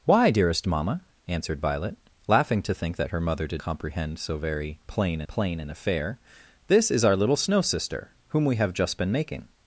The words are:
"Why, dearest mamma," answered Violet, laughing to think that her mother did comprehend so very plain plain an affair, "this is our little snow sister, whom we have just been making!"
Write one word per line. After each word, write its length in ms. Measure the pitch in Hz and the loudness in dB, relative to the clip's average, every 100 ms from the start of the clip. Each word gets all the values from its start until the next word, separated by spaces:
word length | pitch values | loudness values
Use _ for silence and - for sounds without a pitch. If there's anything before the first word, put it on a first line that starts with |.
"Why, 260 | - 214 233 | 6 6 6
dearest 340 | 107 90 82 | 4 2 2
mamma," 380 | 95 78 82 170 - _ - | 0 0 0 -4 -8 _ -6
answered 340 | 85 - 73 | -6 -4 -4
Violet, 340 | 76 73 101 208 _ _ - | -2 -2 -6 -10 _ _ 2
laughing 360 | 120 147 107 | 2 4 -2
to 100 | - | -2
think 240 | 95 85 87 | -4 -4 -2
that 140 | - | -4
her 100 | 85 | -2
mother 240 | 82 78 | -2 -2
did 160 | 78 78 | -4 -6
comprehend 640 | - 78 78 85 78 80 | -6 -6 -6 -4 -4 -6
so 180 | - 78 | -6 -4
very 420 | 80 76 76 78 - | -4 -4 -6 -10 -8
plain 360 | - 92 80 76 | -2 -2 -2 -4
plain 340 | - 95 82 | -4 -2 -4
an 100 | 73 | -8
affair, 480 | 73 - 85 82 123 _ - - _ - | -6 -2 0 -2 -6 _ -20 -20 _ 2
"this 240 | 202 220 | 4 4
is 140 | 123 | 2
our 120 | 110 95 | 4 4
little 200 | 107 139 | 2 2
snow 260 | - 196 | 2 0
sister, 540 | - 82 - 64 - _ _ | 0 -4 -4 -8 -10 _ _
whom 140 | 156 | 0
we 120 | 147 113 | 2 2
have 180 | 101 | 0
just 240 | 90 90 - | 0 -2 0
been 140 | 92 | -2
making!" 360 | 127 156 67 - _ | 0 -2 -8 -12 _